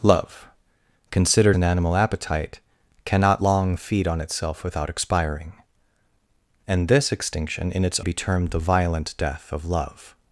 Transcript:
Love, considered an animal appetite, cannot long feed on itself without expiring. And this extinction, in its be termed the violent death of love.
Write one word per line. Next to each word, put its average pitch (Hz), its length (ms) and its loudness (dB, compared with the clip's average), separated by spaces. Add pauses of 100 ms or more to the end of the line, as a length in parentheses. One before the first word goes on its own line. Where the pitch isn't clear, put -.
Love, - 460 2 (640)
considered 98 440 4
an 90 80 2
animal 87 320 2
appetite, 92 640 -2 (440)
cannot 98 400 2
long 95 360 2
feed 95 320 -2
on 82 120 -2
itself - 440 -6
without 78 240 -4
expiring. 80 640 -2 (1120)
And 90 220 0
this 135 240 4
extinction, - 580 -6
in 92 140 0
its - 160 -2
be 90 140 -4
termed 90 380 -2
the 82 80 -2
violent 87 580 0
death 71 340 -6
of 76 140 -8
love. 82 520 -6 (140)